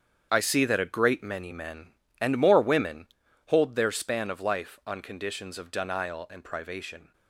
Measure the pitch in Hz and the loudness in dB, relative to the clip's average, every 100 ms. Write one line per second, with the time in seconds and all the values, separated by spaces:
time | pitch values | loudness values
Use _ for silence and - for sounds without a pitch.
0 | _ _ _ 113 - 139 131 101 90 - | _ _ _ 0 2 2 2 2 0 2
1 | 117 127 104 98 90 85 82 80 80 _ | 2 2 -6 -8 -10 -10 -10 -12 -18 _
2 | _ _ 120 131 160 196 110 156 90 78 | _ _ -2 4 8 8 6 2 0 -8
3 | - _ _ _ _ 160 143 123 113 - | -18 _ _ _ _ 4 4 2 0 0
4 | - 117 104 87 98 98 82 - - 95 | -4 -4 -2 -2 -2 -2 -4 -14 -10 -10
5 | - 95 101 - 95 90 87 95 92 95 | -10 -8 -6 -6 -10 -12 -8 -6 -4 -4
6 | 90 82 85 92 - 85 82 92 - 82 | -4 -8 -12 -16 -10 -10 -8 -10 -12 -16
7 | - _ | -20 _